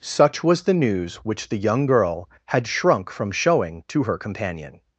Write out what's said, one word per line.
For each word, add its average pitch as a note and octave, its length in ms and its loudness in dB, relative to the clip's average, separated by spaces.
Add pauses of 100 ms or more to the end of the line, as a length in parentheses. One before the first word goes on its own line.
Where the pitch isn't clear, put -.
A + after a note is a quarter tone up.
Such - 400 2
was E3+ 200 2
the G3 100 2
news G2+ 440 0
which - 320 -6
the A2+ 100 -4
young G#2+ 260 2
girl F#2 460 2 (160)
had B2+ 200 0
shrunk C#3 440 0
from G2+ 220 -6
showing F#2 580 0
to D3 140 0
her G2+ 140 -2
companion. F2 600 -8 (200)